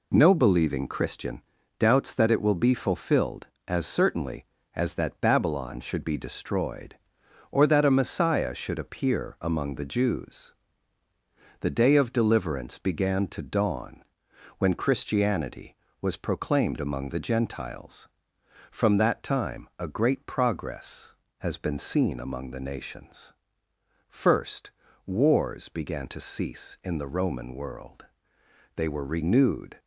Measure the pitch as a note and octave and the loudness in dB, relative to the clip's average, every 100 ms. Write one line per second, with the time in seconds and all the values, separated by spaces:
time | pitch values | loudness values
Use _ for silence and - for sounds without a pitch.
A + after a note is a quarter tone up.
0 | _ G#2 D#3+ F3 A#2+ F2 D#2 C2+ C2+ - | _ 6 8 8 6 6 2 0 -4 -2
1 | E2 - C2 A#1 _ _ _ _ A2 C3 | -4 -2 -8 -8 _ _ _ _ 4 4
2 | - - A2+ A2+ G#2 F#2 B2 B2+ - F2+ | 2 0 2 4 2 2 2 2 0 -2
3 | - C#3+ C#2 G#1+ - _ - F2+ D#2+ - | 2 2 2 -6 -16 _ -2 -2 0 0
4 | F#3 - C#2 A1+ _ _ _ - F2 - | 2 0 -6 -8 _ _ _ -4 -2 0
5 | D#2 _ A2 C3 F2+ D2 B1 - - F2 | -4 _ 2 4 2 -2 -6 -10 -6 -4
6 | D2+ C#2+ C2+ - - G2 D2 G#1 G1+ - | -2 -4 -6 -10 -4 -2 -2 -6 -14 -20
7 | _ _ _ - _ - D3 D3 D3 C3+ | _ _ _ -20 _ 2 4 6 4 4
8 | B2+ - E3 C3 C2 C2+ - D#2+ D2 - | 2 0 0 2 -2 -4 -6 -4 -6 -4
9 | C3 F#2+ A1 - E2 D#2+ C#2+ C#2 C#2 A#2+ | 0 0 -4 -6 -2 -2 -2 -4 -4 0
10 | B2+ D#2+ - - - _ _ _ _ _ | 0 0 -6 -18 -20 _ _ _ _ _
11 | _ _ _ _ - _ F2+ D2 B2 D3 | _ _ _ _ -20 _ -4 2 6 6
12 | B2 B2+ A2 A2 F2 C#2 B1 - F#2+ D#2+ | 4 2 4 4 2 -4 -6 -4 -4 0
13 | F#2+ F#2+ G2 - C#2+ G2+ G2+ C2 G1+ - | 0 0 -2 -4 -4 0 0 -2 -8 -16
14 | _ _ _ _ - _ F#2+ F2+ - B2+ | _ _ _ _ -20 _ 0 2 2 0
15 | - G#2 G2+ F#2+ C2 - - _ _ _ | 0 0 2 0 -4 -8 -16 _ _ _
16 | G2 - - F#2 - C#3+ G2 B1+ C#2+ C#2 | -4 -4 -4 -4 0 0 0 -2 -4 -4
17 | C2+ E2 D#2 A2+ A2+ - B1 G1+ - - | -4 -4 0 0 0 -4 -10 -10 -16 -20
18 | - _ _ _ _ - - - A2 G2+ | -20 _ _ _ _ -20 -20 0 4 6
19 | A2+ - - C3+ E2+ A1+ A#1 - E2+ F2 | 4 2 -2 -2 -2 -6 -14 -8 -8 0
20 | A#2 C#3 - - B2+ F2 C2 G#1+ - - | 0 0 -4 0 0 0 -6 -8 -12 -16
21 | - _ _ _ F2+ D#2+ D2+ D2 - D#3 | -18 _ _ _ -4 -2 -4 -4 0 2
22 | A2+ B1+ B1+ C2 C2 C2 C2+ C2+ - - | 2 -2 -6 -6 -8 -8 -6 -6 -8 -14
23 | - - - _ _ _ _ _ _ _ | -18 -20 -20 _ _ _ _ _ _ _
24 | _ - F#3 A#2 - - - _ _ _ | _ 0 2 2 0 -14 -16 _ _ _
25 | - F#2+ D3 B2 C2 G#1+ - E2+ D2+ D2+ | -6 2 4 4 0 -8 -8 -6 -4 -6
26 | C2+ D2+ - - D#2+ - - - F2 E2 | -6 -8 -8 -6 -6 -6 -16 -10 -4 -4
27 | C#2 E2+ F#2 B1+ A#1+ B1+ C#2+ A1+ - - | -2 -2 -2 -4 -8 -10 -10 -10 -16 -20
28 | - _ _ _ _ _ _ - E2 D2 | -20 _ _ _ _ _ _ -4 -2 -2
29 | C#2 E2 E2 A#2+ B2+ C2+ G1+ - | -4 -2 2 4 4 0 -8 -18